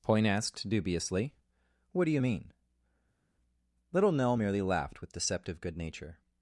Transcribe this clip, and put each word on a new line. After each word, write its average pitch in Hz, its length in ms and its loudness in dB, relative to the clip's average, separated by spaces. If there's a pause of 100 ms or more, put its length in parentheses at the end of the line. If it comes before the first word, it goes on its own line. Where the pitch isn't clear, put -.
Point 110 220 4
asked 104 420 -2
dubiously, 92 680 -2 (560)
"What 180 140 0
do 160 60 2
you 143 120 2
mean?" 123 320 -2 (1400)
Little 190 180 4
Nell 127 240 2
merely 101 300 2
laughed 87 400 -2
with - 100 -16
deceptive 87 480 -4
good 85 160 -8
nature. 80 440 -10 (220)